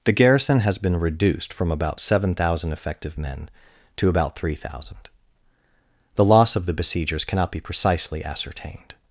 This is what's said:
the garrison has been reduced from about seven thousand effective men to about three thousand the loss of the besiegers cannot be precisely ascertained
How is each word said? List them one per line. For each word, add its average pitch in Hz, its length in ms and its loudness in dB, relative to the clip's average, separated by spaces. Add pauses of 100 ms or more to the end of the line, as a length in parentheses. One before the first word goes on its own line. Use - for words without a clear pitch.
the 117 80 2
garrison 127 500 4
has 101 180 0
been 90 200 0
reduced 82 540 0
from 87 180 -2
about 78 300 -2
seven 98 340 2
thousand 85 380 -2
effective 78 460 -8
men 73 320 -8 (480)
to 95 120 2
about 82 260 0
three 80 200 -4
thousand - 540 -14 (1080)
the 101 80 6
loss 110 300 6
of 90 120 -2
the 87 60 -2
besiegers 80 520 -2
cannot 92 260 -2
be 80 100 -8
precisely 85 600 -2
ascertained - 720 -12 (160)